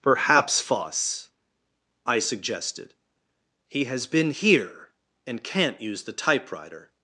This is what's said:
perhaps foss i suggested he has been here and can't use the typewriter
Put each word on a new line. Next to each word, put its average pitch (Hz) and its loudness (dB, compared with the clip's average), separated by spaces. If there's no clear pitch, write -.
perhaps - 4
foss - -4
i 120 2
suggested 95 -6
he 139 -2
has 127 -6
been 160 2
here 143 2
and 117 -8
can't 165 -2
use 107 -6
the 110 -10
typewriter 82 -4